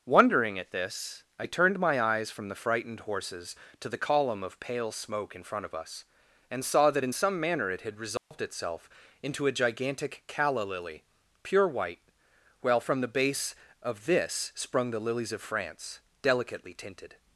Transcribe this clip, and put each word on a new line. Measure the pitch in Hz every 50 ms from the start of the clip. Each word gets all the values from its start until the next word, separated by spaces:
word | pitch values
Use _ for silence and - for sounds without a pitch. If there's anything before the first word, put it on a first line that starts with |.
| _
Wondering | 123 135 185 240 254 190 135 117 107 98
at | 95 90 _
this | - 95 90 101 - - - - - - _ _ _
I | - 117
turned | 117 - 165 175 185 196
my | 185 185 165 143 127
eyes | 113 113 110 110 110 -
from | - - 107 98
the | 98
frightened | - - 117 117 117 - 113 113 107
horses | - 107 104 95 92 - 95 87 87 - - - - - - _
to | - 120
the | 113 -
column | - - 147 147 143 127 110 98 95
of | 90 - _
pale | - - 123 123 117 110
smoke | - - - - 107 107 101 - -
in | 90 90
front | - 110 104 95
of | 90 -
us, | 80 80 - - - - _ _ _ _ _ _ _ _ _
and | 123 127 131
saw | - - 151 147 151
that | 139 143 131
in | 127
some | 120 - 202 196 196 175
manner | 156 165 175 151 107 92
it | 92 92
had | - 113 104 104
resolved | 113 107 107 113 _ _ - -
itself | 113 - - - - 87 85 85 - - - - - - _ _ -
into | 139 139 - 143
a | 139
gigantic | 127 127 127 120 113 - 127 135 139 - 151 139 - - _
calla | - - - 147 147 135 117 104
lily, | 98 95 90 87 85 78 - _ _ _ _ _ _ _ _
pure | _ - 190 196 196
white, | 180 135 110 92 87 87 _ _ _ _ _ _ _ _ _ _ _ _ _
while | - 127 120 117
from | - - 147 131
the | 127
base | 117 - 139 135 139 139 - - - - - - - - _
of | - 123 113 104 107
this | 135 180 147 85 - - - - - _
sprung | - - - - 131 123 123
the | 113 107
lilies | 107 117 117 120 117 104 110
of | 98
France, | - - 110 107 92 78 80 - - - - - _ _ _ _
delicately | - 131 127 123 117 - 107 92 _ 92 85
tinted. | - - 104 92 - 85 82 - _ _ _ _